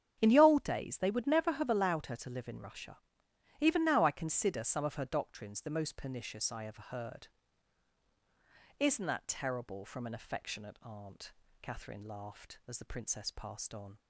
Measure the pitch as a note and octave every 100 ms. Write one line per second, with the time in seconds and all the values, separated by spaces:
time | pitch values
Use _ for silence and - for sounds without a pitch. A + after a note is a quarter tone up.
0 | _ _ A3 C4 D#4 D4 - A2+ - -
1 | F#3+ A3+ A#3+ D#4+ E4 C#4+ C4 G#3+ F#3+ D#3+
2 | - A#2+ - B2 A#2+ A2+ G#2+ - - -
3 | _ _ _ _ _ _ D#4 E4 D#4+ C#4
4 | D#3 - D#3+ - G#3 C#3 A2 D#3 D3 -
5 | C3 D3+ - - G2+ G#2 D3 D#3 D#3 -
6 | C3+ B2+ - A2 - A2+ A2 - - B2+
7 | A#2 - - _ _ _ _ _ _ _
8 | _ _ _ _ _ - - _ C#4+ -
9 | F3 B2 - - C3+ B2 A#2+ G2 G2 B2+
10 | A#2+ A2+ - - - - G#2 - A#2+ G#2
11 | G2+ - - - _ _ - A#2 - G#2+
12 | G#2 G#2 G#2 - - - - A#2+ - B2
13 | G#2+ - G2+ - G#2+ G2+ - G#2+ G2+ G2+